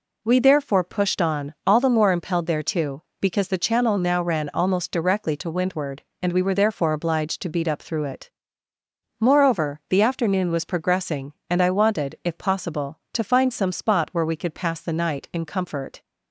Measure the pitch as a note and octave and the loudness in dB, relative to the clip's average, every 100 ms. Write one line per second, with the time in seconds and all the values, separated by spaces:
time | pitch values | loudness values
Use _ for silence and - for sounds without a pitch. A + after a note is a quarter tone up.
0 | _ _ G#3+ B3+ C4 C#4+ - G3 E3+ - | _ _ 2 4 6 4 2 -2 0 -2
1 | G3+ - E3 D3+ C#3+ - - A3+ B3+ A#3 | -2 0 -2 -2 -6 -4 2 2 4 4
2 | G#3 F3 - F3+ E3 D#3 D3+ F3+ D3+ C#3 | 4 2 0 -2 0 -2 -2 -2 -2 -6
3 | _ _ G3 - F#3+ F3+ - A3+ A#3+ G3+ | _ _ -2 0 -2 -2 0 0 2 0
4 | F3 F3+ F3 D#3+ D3+ - F#3 F3+ - F3 | 0 0 0 -2 -2 -2 0 0 -2 -2
5 | E3+ G#3 - - E3+ E3+ F#3 D#3+ C#3+ C#3 | 0 0 -2 -4 -4 -2 -2 -4 -6 -8
6 | _ _ F3+ F3 F#3 F#3+ G#3 - D#3+ D#3 | _ _ -2 0 0 2 0 2 0 0
7 | E3 D#3+ D#3 - E3+ E3 E3 D3+ - D#3 | 0 -2 -2 -6 -4 -2 -2 -4 -4 -4
8 | D3 - - _ _ _ _ _ _ _ | -4 -6 -16 _ _ _ _ _ _ _
9 | _ _ A#3 C#4+ C#4 G3 D3 D3 _ F#3+ | _ _ 2 4 4 2 -2 -4 _ 2
10 | A3 C4+ A3 F#3+ F3+ E3 - F3 E3+ F#3 | 2 0 0 2 0 -2 -2 -2 0 -2
11 | - D3 C3+ _ _ F3 F3+ F#3 G#3+ G3 | -2 -6 -6 _ _ 0 0 2 0 0
12 | C#3 - F3 - - F#3+ - D3+ C#3+ - | -6 -4 -8 -4 -4 -4 -4 -4 -6 -10
13 | _ - G#3+ B3+ C4 - F#3 - - F#3+ | _ -6 0 2 2 0 -2 -2 0 0
14 | - E3+ D#3+ D#3+ E3+ - F3 E3 - D#3+ | 0 -2 -2 -2 -4 -4 -4 -4 -4 -2
15 | E3+ D3 - E3 E3 G3 F3+ C#3+ C3+ - | -2 -4 -6 -6 -4 -4 -4 -6 -8 -12
16 | _ _ _ | _ _ _